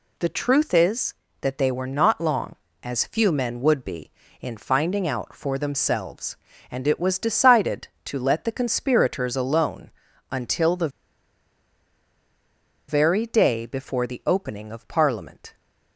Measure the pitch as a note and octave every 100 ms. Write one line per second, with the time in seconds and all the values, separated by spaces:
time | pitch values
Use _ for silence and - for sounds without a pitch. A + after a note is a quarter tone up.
0 | _ _ E3+ - - C#4 D4+ E3+ F3 A#3
1 | - - _ _ C#3 - C3+ B2+ B2+ C#3
2 | F#3 - E3 C3 - - _ _ A#2+ B2
3 | - - G#3+ D3 B2 A#2+ C#3+ D3 A2 E2+
4 | - _ _ _ B2+ A2+ - C3+ E3 G3+
5 | E3+ A#2 - - C#3 C3+ C#3+ C#3+ - A2+
6 | F2+ - - - _ - - B2+ C3 -
7 | F3+ F#3 A3+ - C4 A#3+ C#3+ G#2 - _
8 | - C#3 B2+ - - - B3 - - A#3+
9 | C3 - B2+ B2+ B2+ D#3 C3+ E2+ - _
10 | _ _ _ C3 A#2+ - E3 F3 D#3 _
11 | _ _ _ _ _ _ _ _ _ _
12 | _ _ _ _ _ _ _ _ _ D3
13 | D#3 G3 A3+ A3 D#3 A2+ A#2 C3+ - B2+
14 | B2 B2 - F#3+ - G#2 G#2+ A2+ _ -
15 | D3+ A2 D#2+ - - _ _ _ _